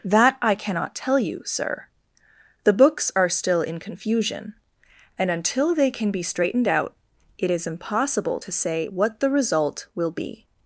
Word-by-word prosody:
"That 225 +6 +6
I 220 -4 +3
cannot 195 -3 -4
tell 265 +1 +1
you, - - -4
sir. - - -4 0.8
The 210 - +6
books 275 +8 +5
are 185 -1 +4
still 175 0 +1
in 165 +1 -5
confusion, 220 +2 -3 0.6
and 185 -1 0
until 260 - +1
they 280 -5 +3
can 220 -5 -2
be 190 -3 -4
straightened 180 +8 0
out - - +1 0.4
it 185 - -1
is 175 -2 -1
impossible 210 +8 -2
to - - -11
say 165 -3 -1
what 210 +3 -2
the 275 - +3
result 220 - 0
will 170 -2 -2
be." - - -9
205 Hz, 165 wpm, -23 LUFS, 175-245 Hz, 0.8 s, That